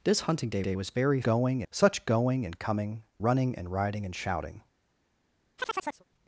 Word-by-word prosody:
This 200 +3 +4
hunting 160 -7 -1
day 100 -2 -2
day 95 0 -1
was 95 0 -4
very 130 +5 +2
going. 125 +1 +2
Such 200 0 +4
going 125 +1 +2
and 85 - -10
coming, 110 +1 -3 0.2
running 125 +1 +3
and 90 - -9
riding 100 +2 -2
and 90 - -8
shouting! - - -5
115 Hz, 155 wpm, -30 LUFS, 100-130 Hz, 0.2 s, This